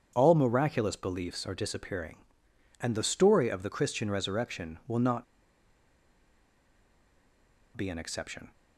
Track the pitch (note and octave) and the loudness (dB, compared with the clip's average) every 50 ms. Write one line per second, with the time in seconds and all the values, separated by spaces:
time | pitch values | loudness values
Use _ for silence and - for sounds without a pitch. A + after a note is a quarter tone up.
0 | _ _ _ A#2+ C3 D#3+ F3 D#3 C3+ A#2+ A2+ B2+ D3+ D3 - C3 G#2+ G2 E2+ - | _ _ _ 6 6 8 8 8 6 4 4 2 0 0 0 -2 -2 -2 -4 -4
1 | - G2 F2+ F#2 F2+ E2+ - - - G#2 F#2+ - G#2+ F#2+ - G2 - - G2+ F2+ | -6 -6 -4 -4 -6 -6 -8 -8 -8 -8 -6 -6 -6 -6 -6 -10 -8 -8 -8 -8
2 | D#2+ D#2+ - - - _ _ _ _ _ _ _ _ _ _ _ - A#2+ A2 G#2+ | -8 -10 -14 -20 -20 _ _ _ _ _ _ _ _ _ _ _ -4 -2 -2 -2
3 | G#2+ - - - F#3+ G3+ A3 F3+ B2+ A2+ G2 F#2 F#2 G2+ - - D3+ C#3 - - | -2 -4 2 4 6 6 6 6 4 2 -2 -4 -6 -8 -2 -2 -2 -2 -2 -4
4 | A#2 G#2 G2+ G2 F#2+ G2+ F#2+ A2 B2 - - - F2+ D#2+ E2 - - - A2+ A#2+ | -2 -2 -2 -2 -2 -2 -2 -4 -4 -6 -8 -10 -10 -10 -12 -14 -10 -4 0 2
5 | B2 B2+ A#2+ A#2 - _ _ _ _ _ _ _ _ _ _ _ _ _ _ _ | 2 2 0 -2 -6 _ _ _ _ _ _ _ _ _ _ _ _ _ _ _
6 | _ _ _ _ _ _ _ _ _ _ _ _ _ _ _ _ _ _ _ _ | _ _ _ _ _ _ _ _ _ _ _ _ _ _ _ _ _ _ _ _
7 | _ _ _ _ _ _ _ _ _ _ _ _ _ _ _ A2 G#2 F#2 F2 E2 | _ _ _ _ _ _ _ _ _ _ _ _ _ _ _ -6 -6 -4 -4 -6
8 | D#2+ - - - - - - - - - _ _ _ _ _ | -8 -8 -8 -8 -8 -8 -12 -14 -16 -18 _ _ _ _ _